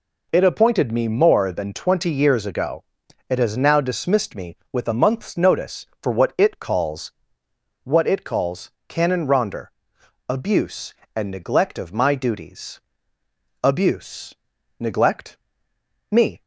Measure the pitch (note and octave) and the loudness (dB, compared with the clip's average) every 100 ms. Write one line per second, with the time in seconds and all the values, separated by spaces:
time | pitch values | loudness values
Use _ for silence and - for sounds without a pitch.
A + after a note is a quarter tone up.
0 | _ _ _ F3 F#3 D3 A3+ G#3 B2 A#2 | _ _ _ 2 2 4 2 4 0 0
1 | A2+ A2+ E3 A#2 G2 F2 G2+ - - F#3 | -2 2 4 4 2 -2 -8 -4 -2 0
2 | F3+ C#3 D3 B2 G2 F#2+ D#2+ C#2 _ _ | -2 2 2 2 -2 -4 -4 -6 _ _
3 | _ _ _ B2+ A#2 A2 C#3+ D3 B2+ A#2+ | _ _ _ 0 0 2 4 4 0 -6
4 | - G3+ - G2+ F2 - _ B2 A#2+ A2+ | 0 0 -2 -10 -12 -14 _ -4 -2 2
5 | F3+ A3+ - E3 F3+ C3 C#2+ - - _ | 2 0 -8 0 2 2 -4 -12 -18 _
6 | C3 A2+ B2+ - G#3 - - F#2+ D#2+ D#2 | -4 2 2 4 0 0 -4 -2 -2 -6
7 | - _ _ _ _ _ _ _ B2+ D#3+ | -14 _ _ _ _ _ _ _ 0 2
8 | D#3 F#3 - A2 F2 F2+ - _ _ - | 2 -2 -2 -2 -2 -6 -14 _ _ -2
9 | E3+ F3+ C#3+ C3+ A2 E2 - _ _ _ | 0 0 2 2 0 -6 -12 _ _ _
10 | _ _ - C3+ F3+ G3 F2+ - - _ | _ _ -8 -6 0 0 0 -8 -16 _
11 | _ A2 G2+ F#2+ F2+ C#3 F#3+ - F2 G#2 | _ -6 -6 -8 -2 0 0 -6 -8 -2
12 | C3+ C#3+ B2+ G#2+ E2 - - - _ _ | 0 0 -2 -4 -8 -16 -18 -18 _ _
13 | _ _ _ _ _ _ C#3 C#3 F#3+ F#2 | _ _ _ _ _ _ 0 2 0 0
14 | - - - - _ _ _ _ A#2 G#2+ | -8 -18 -18 -20 _ _ _ _ -4 2
15 | B2 G#3+ - _ _ _ _ _ _ _ | 2 2 -14 _ _ _ _ _ _ _
16 | _ A3 E3+ F2 | _ 0 0 -4